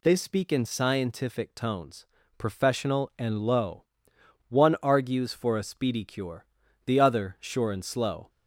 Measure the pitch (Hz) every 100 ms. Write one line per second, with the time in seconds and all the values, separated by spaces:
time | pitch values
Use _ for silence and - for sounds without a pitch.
0 | 165 180 - 190 180 139 113 - 131 135
1 | 127 - 127 - 110 - 117 98 73 -
2 | _ _ _ _ 110 - 135 123 139 139
3 | 135 - 117 107 107 123 101 - _ _
4 | _ _ _ _ _ 123 156 160 143 139
5 | 127 127 123 - 120 110 104 - 131 117
6 | 98 - 90 80 _ _ _ _ - 131
7 | 139 117 95 - - 131 113 98 - 123
8 | 110 82 - _